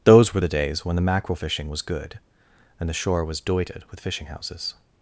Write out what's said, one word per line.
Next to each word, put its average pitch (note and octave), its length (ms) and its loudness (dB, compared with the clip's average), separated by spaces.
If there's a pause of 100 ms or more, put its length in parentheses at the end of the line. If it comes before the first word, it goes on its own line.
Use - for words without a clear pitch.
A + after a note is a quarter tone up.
Those A2+ 300 10
were G2 80 0
the F2+ 80 0
days D2+ 380 -2
when F2 100 -2
the F2 60 0
mackerel F#2 340 -2
fishing D2+ 360 -8
was D2+ 120 -8
good, - 380 -8 (600)
and E2+ 80 -4
the D#2+ 120 -4
shore F2 260 -2
was D#2+ 160 -8
doited F#2 480 -4
with - 100 -16
fishing E2+ 280 -8
houses. - 480 -12 (260)